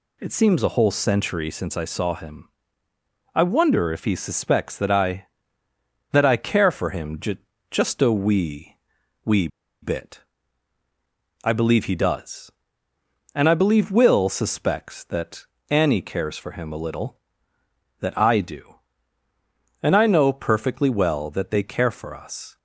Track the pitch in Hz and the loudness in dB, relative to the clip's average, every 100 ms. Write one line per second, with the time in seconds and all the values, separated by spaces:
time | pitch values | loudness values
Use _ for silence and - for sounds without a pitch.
0 | _ _ 202 - 220 170 107 - 110 - | _ _ -10 2 2 4 2 2 2 2
1 | - 101 - 87 78 - 90 - 80 - | 0 0 0 -4 -6 -6 -6 -6 -6 -4
2 | 87 85 80 76 - _ _ _ _ _ | -4 -4 -10 -16 -20 _ _ _ _ _
3 | _ _ _ - 180 247 339 175 85 80 | _ _ _ 0 2 2 2 2 0 -2
4 | - 90 - - - 117 - - 98 98 | -2 -4 -4 -8 0 -2 -2 -6 0 0
5 | 95 92 _ _ _ _ _ _ _ _ | 0 -4 _ _ _ _ _ _ _ _
6 | _ 143 139 120 - 202 196 - 85 87 | _ 2 4 2 0 2 2 2 -6 -4
7 | 78 78 107 95 _ _ _ - - - | -6 -6 -4 -6 _ _ _ -4 -4 2
8 | 127 107 101 101 82 73 - _ _ _ | 2 2 2 2 0 -6 -14 _ _ _
9 | _ _ - 104 82 _ _ _ - 78 | _ _ 0 0 0 _ _ _ -6 -6
10 | - - _ _ _ _ _ _ _ _ | -6 -20 _ _ _ _ _ _ _ _
11 | _ _ _ _ 113 113 117 117 104 90 | _ _ _ _ -2 2 4 4 2 0
12 | 92 69 - - - _ _ _ _ _ | 0 -2 -8 -18 -20 _ _ _ _ _
13 | _ _ _ 147 151 165 202 220 175 196 | _ _ _ 0 2 2 4 2 4 4
14 | 247 117 95 - 107 - - 76 - - | 6 6 2 -2 -6 -2 -4 -4 -8 -20
15 | - 87 85 - - _ _ 147 156 107 | -8 -6 -6 -14 -20 _ _ 0 2 0
16 | - 90 78 - - 87 78 78 80 78 | -2 -6 -6 -8 -12 -10 -10 -8 -6 -6
17 | - _ _ _ _ _ _ _ _ _ | -10 _ _ _ _ _ _ _ _ _
18 | 92 - 110 113 85 73 - - _ _ | -6 0 2 2 -2 -12 -16 -20 _ _
19 | _ _ _ _ _ _ _ _ 151 196 | _ _ _ _ _ _ _ _ 0 2
20 | 220 180 135 131 - 110 131 - 139 107 | 4 4 2 0 -2 0 0 -2 -2 2
21 | 87 76 78 92 98 104 101 - 123 - | 0 0 -4 -6 -2 -2 -2 -2 -2 -2
22 | - - - - - _ | -14 -14 -16 -16 -18 _